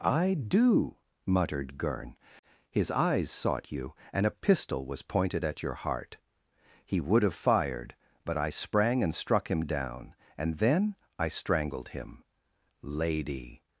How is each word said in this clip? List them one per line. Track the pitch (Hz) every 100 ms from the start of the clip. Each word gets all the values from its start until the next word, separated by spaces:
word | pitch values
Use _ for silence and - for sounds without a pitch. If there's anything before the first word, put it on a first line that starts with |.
"I | 87 139 185
do," | 180 107 202 247 180 73 - _ _ -
muttered | 95 85 71 67 69
Gurn. | 78 60 58 - - - _ _ _
"His | - 90
eyes | 127 175 131 73
sought | - 98 65 -
you, | 69 65 - -
and | -
a | 101 -
pistol | - 190 - 67 65
was | 69
pointed | - 101 92 85
at | 78 71
your | 73
heart! | 64 - 62 - - _ _ _ _ _ _
He | _ 92
would | 73 110
have | 104
fired, | - - 110 73 62 58 - _ _
but | -
I | 76 78
sprang | - - 104 110 127
and | 90
struck | 78 - 107 -
him | 85
down! | 78 76 65 62 57 - _ -
And | 80 78
then | 113 165 208 196 _ -
I | 82
strangled | - - 82 76 67 65
him!" | 67 57 58 _ _ _ _ _ _
Lady | 71 73 82 80 73 67 60 60 _ _